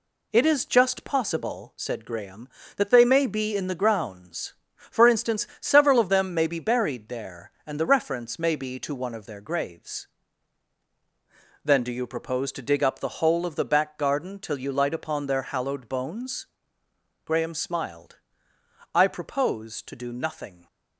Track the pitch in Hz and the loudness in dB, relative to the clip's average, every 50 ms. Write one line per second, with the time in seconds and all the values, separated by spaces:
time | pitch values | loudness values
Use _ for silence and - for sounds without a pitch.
0 | _ _ _ _ _ _ - 226 254 320 311 247 - _ - 240 254 247 - - | _ _ _ _ _ _ 2 4 4 4 2 2 -2 _ 4 4 4 4 0 -10
1 | _ - - 269 214 - - 139 117 110 90 92 104 123 _ - - - 123 110 | _ -2 -2 -2 0 0 -4 -2 -2 -4 -6 -6 -10 -14 _ -10 -4 -4 -4 -6
2 | 107 - 117 110 101 95 95 104 120 - _ - - - - - 202 202 247 240 | -4 -6 -6 -6 -6 -8 -12 -16 -16 -18 _ -20 -20 -18 -4 -4 2 6 8 8
3 | 240 240 262 277 285 220 180 214 214 214 214 202 185 185 185 160 190 220 214 180 | 8 8 6 2 2 0 -2 -2 -2 -2 -2 -2 -2 -2 -2 2 2 2 2 2
4 | 143 104 92 90 90 90 - - - - _ _ _ _ _ _ - - - - | -2 -4 -6 -12 -20 -16 -12 -12 -12 -12 _ _ _ _ _ _ -20 -8 4 6
5 | 233 240 233 214 - - 220 208 - - - - - - - 294 285 285 269 247 | 6 6 6 2 0 -2 -4 -4 -4 -10 -12 -12 -4 4 6 6 6 8 4 4
6 | 208 175 196 190 190 190 175 170 165 160 170 165 139 214 240 247 214 165 131 117 | 4 4 2 2 2 0 0 0 0 0 -2 -4 0 0 2 2 2 0 -2 -6
7 | 107 107 123 117 107 95 87 87 82 - _ _ _ 156 147 147 160 190 277 254 | -8 -10 -8 -8 -8 -10 -12 -14 -18 -20 _ _ _ -8 -2 -2 2 4 4 2
8 | - - 135 123 120 113 - - 165 165 160 135 135 127 127 127 - - 147 123 | 2 -4 -6 -6 -6 -10 -6 -2 0 0 0 -2 -4 -8 -8 -8 -6 -8 -6 -6
9 | 131 120 117 113 104 117 107 101 104 139 170 170 135 95 85 - _ - - - | -4 -6 -6 -8 -10 -10 -12 -12 -8 -6 -4 -4 -4 -6 -8 -16 _ -12 -12 -12
10 | - _ _ _ _ _ _ _ _ _ _ _ _ _ _ _ _ _ _ _ | -14 _ _ _ _ _ _ _ _ _ _ _ _ _ _ _ _ _ _ _
11 | _ _ _ _ _ _ _ _ _ _ _ _ _ 143 143 135 120 123 120 123 | _ _ _ _ _ _ _ _ _ _ _ _ _ 2 2 4 2 -2 -4 -4
12 | 127 120 - 117 - - 131 127 139 135 - - 123 127 143 135 143 135 - - | -4 -4 -6 -8 -4 -2 -2 -2 -2 -4 -6 -8 0 0 0 2 2 0 0 -2
13 | - 123 - - 165 160 165 170 180 175 147 - 139 120 151 147 151 - _ - | -8 -8 -4 0 2 2 2 2 -2 -4 -4 -4 -2 2 2 2 2 0 _ -4
14 | 147 139 143 147 151 185 196 190 - - 151 135 127 139 131 139 139 143 160 160 | 0 0 0 -2 -4 -8 -12 -12 -6 -6 -4 -4 -2 -2 0 0 0 0 0 -6
15 | - 156 151 147 143 135 135 135 127 - - 131 127 135 143 135 123 _ 131 127 | -4 -4 -4 -4 -2 -2 -2 -2 -2 -2 -4 -4 -2 -2 -6 -6 -6 _ -4 -4
16 | 131 143 185 226 254 254 - - - _ _ _ _ _ _ _ _ _ _ _ | -4 -6 -8 -8 -8 -8 -10 -12 -12 _ _ _ _ _ _ _ _ _ _ _
17 | _ _ _ _ _ - 160 165 160 165 165 - - - 180 170 147 98 85 85 | _ _ _ _ _ -2 0 0 0 -2 -4 -8 -6 -4 -4 -4 -4 -4 -8 -14
18 | 85 _ - _ _ _ _ _ _ _ _ _ _ _ _ _ - _ - 170 | -20 _ -20 _ _ _ _ _ _ _ _ _ _ _ _ _ -20 _ 4 4
19 | 190 190 - - 160 - - 277 269 208 131 110 110 113 - - - - - 113 | 4 4 2 -6 -10 -6 -2 0 0 0 0 -2 -6 -12 -14 -14 -14 -14 -12 -8
20 | 123 120 120 123 143 156 - - 131 101 90 87 87 _ _ _ _ _ _ | -8 -8 -6 -4 -4 -6 -6 -8 -14 -14 -14 -20 -20 _ _ _ _ _ _